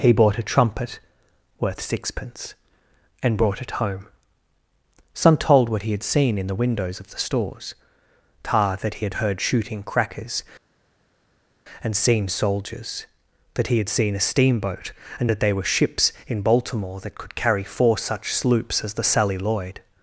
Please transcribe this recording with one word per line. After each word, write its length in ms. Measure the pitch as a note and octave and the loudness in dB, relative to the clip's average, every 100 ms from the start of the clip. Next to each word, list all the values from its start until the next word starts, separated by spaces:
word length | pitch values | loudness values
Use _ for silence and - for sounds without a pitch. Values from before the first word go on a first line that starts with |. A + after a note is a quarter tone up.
He 120 | B2+ | 6
bought 260 | A2+ G#2+ G2+ | 6 6 4
a 20 | |
trumpet 580 | G#2+ - A#2 - A#2+ - _ _ _ _ _ _ | 0 2 2 0 -6 -8 _ _ _ _ _ _
(worth 200 | G#2 F#2 | -4 -4
sixpence) 760 | - A#2 - - A#2 - - - _ _ _ _ _ _ | -4 -4 -4 -8 -10 -12 -16 -16 _ _ _ _ _ _
and 160 | B2 G#2+ | 0 2
brought 240 | A2 F#2+ | 2 0
it 80 | - - | -8 -4
home; 300 | G#2+ F#2+ - _ _ _ _ _ _ _ _ _ _ | -4 -4 -12 _ _ _ _ _ _ _ _ _ _
some 240 | - E3 D#3 | 4 4 6
told 320 | - C#3 A#2 | 6 6 6
what 140 | G#2+ | -2
he 80 | A2 | -2
had 100 | G#2 | -4
seen 380 | - D3 C3+ G2+ | 0 0 2 0
in 80 | F#2+ | -2
the 80 | |
windows 440 | G2 B2 A2 F#2 F#2 | -2 0 0 -4 -6
of 120 | G2 | -12
the 80 | - | -10
stores; 560 | - C3 G2+ - - - _ _ _ _ _ _ | -2 -2 -2 -6 -16 -16 _ _ _ _ _ _
tar 360 | - A2+ G2+ F#2+ | 0 2 2 0
that 180 | A2 | -4
he 100 | - | -4
had 120 | G#2 - | -6 -2
heard 260 | G#2+ G2 | -2 -2
shooting 400 | - B2 G#2+ G#2+ | 0 0 -2 -8
crackers, 580 | G2+ - G#2+ - B2 - - - _ _ _ _ _ _ _ _ _ _ - - | -2 -2 -2 -6 -8 -10 -10 -20 _ _ _ _ _ _ _ _ _ _ -20 -8
and 140 | A2+ G#2 | -4 0
seen 320 | - A2+ G2 | 2 2 0
soldiers; 760 | - G#2 G2+ G2 - A2+ - - _ _ _ _ | 0 0 -2 -6 -12 -10 -12 -14 _ _ _ _
that 140 | - A2+ | -4 0
he 100 | A#2 | 0
had 100 | G#2 | 0
seen 260 | - G#2+ | 0 0
a 60 | G2+ | 0
steamboat, 720 | - - C3 A#2+ G2+ F#2 - - - - | 0 2 4 2 -2 -6 -12 -16 -18 -4
and 100 | A#2+ | -2
that 120 | G#2+ | 2
there 140 | G#2+ | 0
were 80 | G2 | 0
ships 480 | - - D3+ - - - - | -2 0 0 2 -2 -2 -6
in 140 | A2 | -2
Baltimore 600 | G2+ B2 - A2+ F#2+ F#2+ | 4 2 2 -6 -6 -8
that 160 | G2+ - | -10 -12
could 160 | - | -12
carry 300 | - A#2+ G#2 | -2 0 0
four 340 | F#2+ - A#2+ A2 | -2 2 4 4
such 340 | - G#2+ - | -2 -6 -4
sloops 500 | - B2+ A#2+ - - | -2 2 2 0 -6
as 120 | G#2+ | -4
the" 100 | - | -2
Sally 320 | - B2 G#2 F#2+ | 0 2 2 0
Lloyd." 460 | G2 A2 F#2 - _ _ | -2 -2 -4 -12 _ _